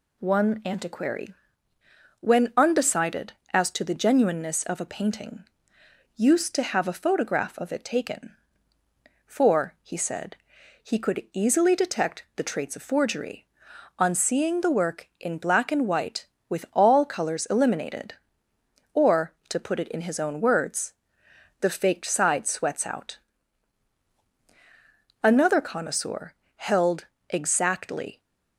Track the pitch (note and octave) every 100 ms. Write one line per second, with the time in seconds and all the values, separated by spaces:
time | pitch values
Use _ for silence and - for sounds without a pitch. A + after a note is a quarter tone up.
0 | _ _ F#3 G3 G#3+ A3 F#3 F#3+ F3 -
1 | D3+ A2+ - - _ _ _ _ _ _
2 | _ _ A3 A#3+ A#3 - D4 D#4 C4+ E3+
3 | E3 - - _ _ F#3 F3+ - F3 E3
4 | G#3 C4 G#3 E3+ D#3+ D#3+ - F3+ E3+ -
5 | G#3 G#3+ A3 - - _ _ _ _ _
6 | _ - A#3 E4+ - - B3 F#3+ F3+ F3+
7 | E4 F#4+ A3 E3 - - E3+ E3+ - A#3
8 | A#3+ - - _ _ _ _ _ _ _
9 | _ _ _ - C4 D#3+ - _ - E3
10 | - F#2+ - - _ _ - _ - A3
11 | A3 F3+ - F#3+ A3 E4 F4 F4+ F4+ -
12 | - - - - - - C#3 C#3+ - C#4
13 | C#4 D3 - - _ _ - - - -
14 | F3+ F3 - C4 D#4+ F4 F4 B3 E3+ -
15 | - _ F3 E3 F3 F#3 B3+ D4 A3+ E3
16 | - - - _ _ E3+ - - G#3 C4+
17 | C#4+ - D#3+ D#3+ - G#3 C4 E3+ D#2+ -
18 | - - _ _ _ _ _ _ _ D4
19 | C#4 E3 D#3+ _ _ F3 - F3 E3 E3
20 | F3 D#3+ D3+ D3 A#3 G3+ C3+ - - _
21 | _ _ _ - _ _ F#3+ - F#3+ F3
22 | - - F#3 D3+ - - D#3 - - D3
23 | - - _ _ _ _ _ _ _ _
24 | _ _ _ _ _ _ - - _ _
25 | _ _ A3 A#3+ F4 F#4 - E3 E3 -
26 | - - E3+ _ _ _ - G3+ F3 E3+
27 | - _ _ F3+ D3+ - F3+ F#3 - D#3
28 | - - _ _ _